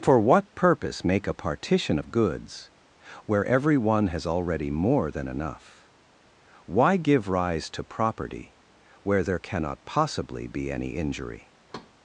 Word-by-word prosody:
For 125 - +7
what 195 - +4
purpose 180 -3 +2
make 95 +3 +1
a - - -1
partition 185 -1 -1
of - - -6
goods, 110 -7 -2 0.5
where 100 -2 +1
every 140 +4 +4
one 110 -4 +3
has 80 -1 -6
already 80 -3 -2
more 75 +3 +1
than 70 -2 -7
enough? 70 +2 -9 0.8
Why 185 - +5
give 145 - +3
rise 90 -4 -1
to - - -8
property, 110 -1 -5 0.5
where 100 -2 +2
there 90 -4 -2
cannot 80 -7 -6
possibly - - -2
be 70 +3 -6
any 65 -1 -5
injury? 75 -4 -7
95 Hz, 140 wpm, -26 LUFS, 80-115 Hz, 0.8 s, For